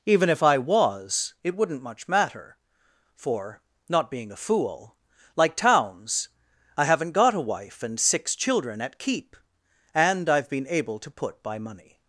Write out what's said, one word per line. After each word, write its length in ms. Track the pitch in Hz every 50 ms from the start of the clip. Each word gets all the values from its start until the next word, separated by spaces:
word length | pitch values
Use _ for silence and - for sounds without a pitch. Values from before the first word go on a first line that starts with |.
| _
Even 240 | 214 208 185 185 170
if 120 | 156 -
I 160 | 160 151 143
was, 760 | 135 123 147 196 226 185 110 98 98 98 98 - - - - _ _ -
it 120 | 175 180
wouldn't 260 | 196 220 175 156 127
much 260 | 131 120 110 - -
matter; 480 | - 180 202 190 131 - - - - - _ _ _ _ _ _ _ _ _ _ _ _
for, 460 | _ - 143 117 104 98 104 107 _ _ _ _ _ _
not 220 | - 175 165 143 -
being 220 | 139 123 113 104
a 40 | 101
fool, 600 | - - - 214 208 139 101 82 62 110 113 _ _ _ _ _ _ _ _ _
like 200 | - 160 160 -
Townes, 720 | - - 247 240 170 117 98 92 90 107 113 - - - - _ _ _ _ _ _ _ _ _
I 80 | - 147
haven't 260 | 151 165 143 160 170
got 220 | 160 185 233 254 214
a 60 | 185
wife 420 | 135 107 101 90 101 95 - -
and 180 | - 113 113 113
six 360 | - - - 160 - - -
children 440 | - - 262 262 220 135 120 104 107
at 180 | 117 131 -
keep, 380 | _ - 269 254 160 - _ - _ _ _ _ _ _ _ _ _ _ _ _
and 360 | 156 160 180 196 185 175 160
I've 180 | 147 147 135
been 200 | - 143 135 135
able 320 | 131 175 160 127 110 107 107
to 100 | - 151
put 320 | _ - 143 107 - _
by 160 | _ 107 107
money. 400 | 110 110 110 107 90 - _ _ _ _